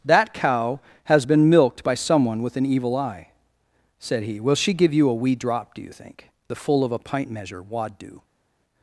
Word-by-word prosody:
"That 165 +9 +4
cow 120 +2 -1 0.3
has 150 -4 +4
been 155 +3 +5
milked 160 -8 +4
by 130 - +1
someone 120 -4 +1
with 125 +2 -6
an 135 0 0
evil 130 -2 -1
eye," 115 -12 -6 0.7
said - - -4
he. 105 0 -8
"Will 140 +5 +1
she 205 +8 +1
give 175 -4 +2
you 150 -3 +4
a - - 0
wee 130 +3 0
drop, 120 -3 -5
do - - -14
you - - -16
think? - - -22 0.2
The - - -8
full 140 -3 0
of 125 - -4
a 115 - -3
pint 140 +1 -6
measure 100 -4 -12
wad 110 0 -8
do." - - -19
125 Hz, 210 wpm, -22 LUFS, 115-145 Hz, 0.7 s, been